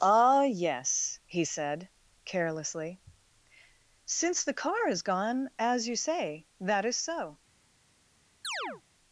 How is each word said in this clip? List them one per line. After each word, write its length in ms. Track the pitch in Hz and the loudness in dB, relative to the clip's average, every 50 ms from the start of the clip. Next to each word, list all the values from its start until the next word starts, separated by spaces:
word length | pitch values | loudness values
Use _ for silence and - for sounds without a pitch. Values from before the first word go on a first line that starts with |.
| 180 | 8
"Ah, 380 | 190 208 226 240 254 269 277 | 8 8 8 8 8 8 6
yes," 760 | 285 277 226 175 175 165 135 123 135 - - - - - - - _ | 6 4 2 0 0 0 0 0 -2 -2 -2 -2 -2 -4 -6 -10 _
he 180 | - - 175 160 | -4 -2 -2 0
said, 420 | - - 160 151 143 147 165 185 - _ _ _ _ _ _ _ | 0 -2 -4 -4 -4 -4 -6 -8 -16 _ _ _ _ _ _ _
carelessly. 760 | - - 185 170 165 160 156 151 - - 165 156 165 185 185 _ - - _ _ _ _ _ _ _ - - - - _ _ _ _ _ _ _ | -6 -2 -2 -2 -2 -2 -6 -8 -8 -8 -8 -8 -8 -10 -14 _ -20 -20 _ _ _ _ _ _ _ -20 -20 -20 -20 _ _ _ _ _ _ _
"Since 420 | - - - 320 349 349 - - | -6 -4 0 0 0 0 -2 -2
the 140 | 294 269 - | -4 -4 -2
car 280 | - 294 392 466 453 | -2 -2 0 0 0
is 160 | 330 208 - - | 0 0 0 0
gone, 480 | - 185 185 202 226 247 262 269 262 _ - | -2 0 0 0 0 -2 -2 -4 -6 _ -2
as 280 | 220 240 247 247 220 | 0 0 0 0 -2
you 80 | 240 240 | -4 -4
say, 520 | 214 - 302 320 349 226 160 151 160 - _ _ _ | -4 -2 -2 -2 -2 -2 -4 -6 -10 -14 _ _ _
that 260 | 190 185 214 196 196 | -2 0 0 0 0
is 120 | 240 247 | -2 -2
so." 400 | - - - 330 320 202 156 151 _ _ _ _ _ _ _ _ _ _ _ _ _ _ _ _ _ _ _ _ _ - - 906 659 480 381 - - _ _ _ _ _ _ | -4 -4 -6 -6 -6 -8 -10 -12 _ _ _ _ _ _ _ _ _ _ _ _ _ _ _ _ _ _ _ _ _ -12 -10 -8 -6 -8 -8 -8 -12 _ _ _ _ _ _